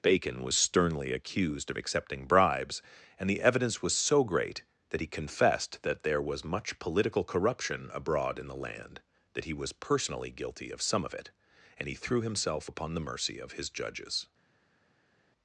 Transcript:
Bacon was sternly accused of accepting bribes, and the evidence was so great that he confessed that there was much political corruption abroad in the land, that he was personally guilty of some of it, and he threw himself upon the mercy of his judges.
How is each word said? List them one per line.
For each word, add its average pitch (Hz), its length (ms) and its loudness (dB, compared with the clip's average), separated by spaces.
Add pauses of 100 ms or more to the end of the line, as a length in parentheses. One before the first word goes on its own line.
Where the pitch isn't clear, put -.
Bacon 78 400 4
was 65 160 -2
sternly 78 560 4
accused 73 560 -2
of - 80 -4
accepting - 480 -4
bribes, 67 560 4 (380)
and 95 100 0
the 98 120 2
evidence 123 420 4
was 90 140 2
so 143 260 4
great 82 400 0 (260)
that 78 120 -2
he 78 60 -2
confessed - 760 2
that 71 200 -2
there 76 180 2
was 71 220 -4
much 82 360 -4
political 95 440 2
corruption 87 680 -2
abroad 71 460 0
in 65 80 -12
the 67 80 -10
land, 55 460 -10 (320)
that - 120 -6
he 80 80 -4
was 69 200 -4
personally 65 580 -2
guilty 64 400 -10
of 60 100 -10
some 95 240 0
of - 80 -8
it, - 160 -12 (480)
and 71 100 -8
he 69 80 -6
threw - 260 -2
himself 98 480 -2
upon 80 280 -6
the 82 60 -2
mercy 62 380 -6
of 62 140 -12
his - 180 -8
judges. - 580 -8 (1160)